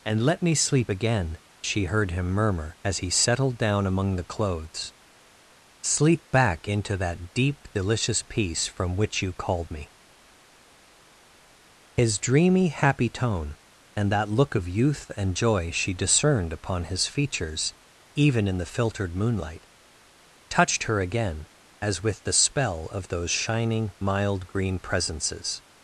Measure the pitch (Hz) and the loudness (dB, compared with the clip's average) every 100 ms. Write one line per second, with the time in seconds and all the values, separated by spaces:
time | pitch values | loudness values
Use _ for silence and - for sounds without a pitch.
0 | - 110 123 180 175 151 - 139 113 98 | 0 2 2 2 0 2 2 2 2 0
1 | 113 113 85 80 - - - 107 90 107 | 0 0 -2 -6 -14 -12 -4 -2 0 0
2 | 98 90 90 98 110 90 78 - 101 95 | 0 -2 0 0 0 0 -6 -6 -4 -4
3 | 92 - - 123 135 120 110 101 98 95 | -2 0 2 2 0 0 0 2 2 2
4 | 98 92 85 - 104 85 80 - - - | 0 -2 -4 -4 -2 -2 -8 -12 -12 -14
5 | - - - - - - - - - - | -20 -20 -20 -20 -20 -20 -20 -10 -4 4
6 | 151 160 - 131 120 82 - 104 - 98 | 4 4 2 2 4 0 -2 -2 0 -2
7 | 90 87 87 - 139 143 - 104 95 110 | -2 -4 -6 0 0 -2 -6 -4 0 0
8 | - 110 - - 95 82 - - 90 92 | 0 -2 -2 -2 -2 -2 -6 -4 -2 0
9 | 107 - 95 - - 90 85 80 78 - | 0 0 -4 -4 -2 -2 -4 -10 -12 -20
10 | - - - - - - - - - - | -20 -20 -20 -20 -20 -20 -20 -20 -20 -20
11 | - - - - - - - - - - | -20 -20 -20 -20 -20 -20 -20 -20 -6 2
12 | 117 110 - 135 180 185 180 - 143 - | 2 2 2 6 6 6 4 4 2 2
13 | 120 - 123 95 76 76 - - - - | -2 0 -2 -2 -4 -10 -20 -20 -10 -2
14 | 101 104 104 107 143 110 90 95 139 143 | 2 2 2 2 2 0 -2 0 0 0
15 | - - 95 90 117 101 85 - - 92 | -8 -4 -2 2 2 2 0 -4 -4 -2
16 | 95 - 147 131 82 - - 90 85 92 | 2 4 4 2 0 -6 -4 -4 -2 -4
17 | - - 143 - 80 78 - - - - | -2 -2 -4 -4 -6 -4 -6 -8 -20 -20
18 | - - 147 120 101 92 85 - 117 - | -8 2 4 4 2 0 -4 -2 -2 -2
19 | 92 90 113 107 78 80 - - - - | -6 -2 0 0 -4 -10 -20 -20 -20 -20
20 | - - - - - - 175 - - 107 | -20 -20 -20 -20 -2 2 2 2 0 0
21 | 90 117 107 78 76 - - - 104 90 | 0 0 -2 -4 -12 -20 -20 -6 -4 -2
22 | 107 98 - - - - 123 82 - 101 | -2 -2 -2 0 2 0 -2 -4 -6 -8
23 | 90 87 87 - - 113 117 110 107 - | -6 -4 -2 -2 -2 0 0 0 -2 -2
24 | 98 98 101 98 92 98 95 92 - 92 | 0 2 2 0 -4 -2 -2 -2 -2 -2
25 | 85 80 - 82 - - - - | -2 -4 -6 -6 -8 -10 -14 -20